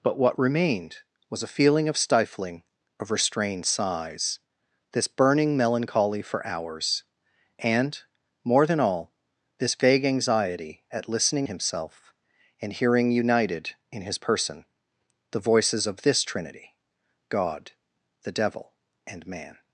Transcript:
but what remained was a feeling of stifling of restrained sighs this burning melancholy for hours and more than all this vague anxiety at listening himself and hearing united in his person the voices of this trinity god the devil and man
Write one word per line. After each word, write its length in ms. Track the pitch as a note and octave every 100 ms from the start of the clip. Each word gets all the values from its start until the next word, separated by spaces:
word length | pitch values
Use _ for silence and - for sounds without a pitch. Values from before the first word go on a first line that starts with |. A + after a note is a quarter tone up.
but 140 | B2 C3
what 200 | B2+ C3
remained 600 | C3 D3 F3 G#2 E2 - _ _ _
was 140 | G#2
a 140 | A2+ -
feeling 300 | C#3+ D3+ D#3
of 100 | D3+
stifling 640 | - A#2+ G#2 - F#2 E2 _ _ _ _
of 120 | G#2
restrained 540 | G#2+ - - G2+ F#2+
sighs 720 | - - G2 E2+ D#2+ D#2 - - _ _ _ _ _
this 140 | A#2+ -
burning 480 | - C3+ D3 D3+
melancholy 680 | C#3+ A#2 A#2+ A2+ A#2 G#2 G#2
for 240 | - G#2+
hours 580 | - E2+ E2 D#2+ - - _ _ _ _ _ _
and 420 | A#2 A2+ C#3 - _ _ _ _
more 220 | A#2+ B2
than 140 | D3+ D#3+
all 320 | A#2 F2+ E2 _ _ _ _ _
this 160 | B2
vague 300 | - B2+ C3+
anxiety 760 | C3+ C3 A#2 A2 F#2+ F2 D#2+ - _
at 180 | A#2 -
listening 380 | A2 - D3
himself 720 | C#3 F#2+ - F2+ D#2+ _ _ _ _ _ _ _
and 120 | G#2
hearing 380 | G2 B2 A#2+ A#2+
united 640 | A#2+ A#2+ A#2+ G#2 E2 - - _
in 100 | A#2
his 160 | F#2 F#2+
person 500 | - G#2+ - - - _ _ _ _ _ _
the 80 | A2
voices 460 | G#2+ A2+ G#2 A2+ G2+
of 160 | F#2+
this 220 | - C3
trinity 500 | - G2+ D#2 - - _ _ _ _ _ _
god 420 | A2 F2 D2+ - _ _ _ _ _
the 80 | -
devil 400 | G2 G#2 F#2+ - _ _ _ -
and 200 | F2+ E2
man 320 | F2+ D2+ - _